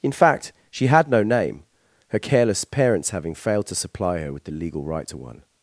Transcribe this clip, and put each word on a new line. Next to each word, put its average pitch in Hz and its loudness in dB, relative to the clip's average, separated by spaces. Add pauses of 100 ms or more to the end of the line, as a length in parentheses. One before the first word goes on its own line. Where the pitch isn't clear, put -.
In 143 0
fact, 147 2 (180)
she - -2
had 151 6
no 117 4
name; 104 0 (440)
her 107 -2
careless 120 2
parents 127 0
having 82 -6
failed 104 -2
to 92 -8
supply 90 -4
her 73 -6
with 71 -12
the - -10
legal 78 -6
right 78 -6
to - -14
one. 60 -16 (200)